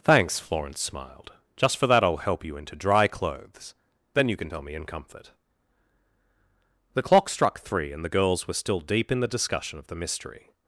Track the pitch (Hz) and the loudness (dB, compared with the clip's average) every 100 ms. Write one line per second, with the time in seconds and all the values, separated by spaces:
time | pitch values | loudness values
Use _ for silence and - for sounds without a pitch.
0 | - 147 90 - - 80 73 71 - 69 | 8 6 6 -4 -4 -4 -4 -8 -8 -8
1 | 65 - - - _ - 131 - 127 120 | -14 -18 -20 -20 _ 0 0 2 4 6
2 | 95 78 - 87 80 73 73 76 98 101 | 6 2 -2 -4 -6 -12 -14 -6 2 4
3 | 104 - 85 67 - - - _ _ _ | 4 0 -6 -6 -16 -20 -20 _ _ _
4 | _ 143 131 98 80 78 71 76 80 80 | _ 0 0 -2 -6 -10 -10 -12 -10 -12
5 | - - - _ _ _ _ _ _ _ | -14 -20 -20 _ _ _ _ _ _ _
6 | _ _ _ _ _ _ _ _ _ 135 | _ _ _ _ _ _ _ _ _ -6
7 | - 190 - - 131 - - 95 73 73 | 4 4 4 0 0 0 -4 -4 -4 -8
8 | 82 98 95 90 - 90 - 95 76 107 | -2 2 2 0 -2 -6 -4 -4 -2 -2
9 | - 127 120 120 - 80 - 78 - 85 | 0 -2 -2 -4 -4 -4 -6 -14 -12 -8
10 | 85 - - 62 _ _ | -6 -8 -10 -18 _ _